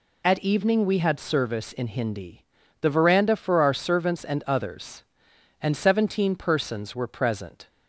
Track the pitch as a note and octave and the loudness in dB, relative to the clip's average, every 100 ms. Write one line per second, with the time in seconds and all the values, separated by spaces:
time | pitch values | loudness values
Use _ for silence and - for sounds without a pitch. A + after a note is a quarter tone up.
0 | _ _ F3+ F#3+ G3 G#3 G#3+ A3+ G3 F#3+ | _ _ 0 2 2 2 2 2 2 2
1 | E3 C#3+ - D3 A#2+ A2+ - - A#2+ G2+ | 2 0 0 0 0 -2 -6 -8 -6 -4
2 | A2+ G2+ F2+ - _ _ _ _ D#3 D3 | -4 -6 -10 -16 _ _ _ _ 0 4
3 | E3+ F#3+ G#3 G#3+ - F3 C#3+ C3 - F3 | 4 4 2 0 2 4 4 2 -2 0
4 | F3 E3+ - D3 - C3+ G#2 E2+ - - | 0 -4 -4 -6 -2 -2 -4 -12 -18 -20
5 | _ _ _ _ _ _ D3+ D3 F#3+ F#3+ | _ _ _ _ _ _ -4 2 2 4
6 | G#3+ - G3 F#3 - D#3 - A2 G#2 B2 | 0 0 -2 -2 0 0 -2 -8 -8 -8
7 | A#2+ - B2 G#2 F2 - - _ | -8 0 0 0 -8 -16 -20 _